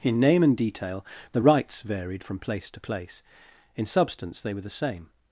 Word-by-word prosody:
In 120 Hz, -3 st, +2 dB
name 150 Hz, +7 st, +7 dB
and 140 Hz, -6 st, +6 dB
detail 95 Hz, -4 st, -4 dB, 0.3 s
the -, -, +1 dB
rites 150 Hz, -3 st, +5 dB
varied 95 Hz, -4 st, -6 dB
from 95 Hz, -1 st, -8 dB
place 100 Hz, +1 st, -6 dB
to -, -, -16 dB
place: 95 Hz, -6 st, -8 dB, 0.5 s
in -, -, -3 dB
substance -, -, 0 dB
they 105 Hz, -, -5 dB
were 100 Hz, -, -7 dB
the 105 Hz, -, -11 dB
same. 85 Hz, -5 st, -4 dB
105 Hz, 190 wpm, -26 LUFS, 95-120 Hz, 0.5 s, name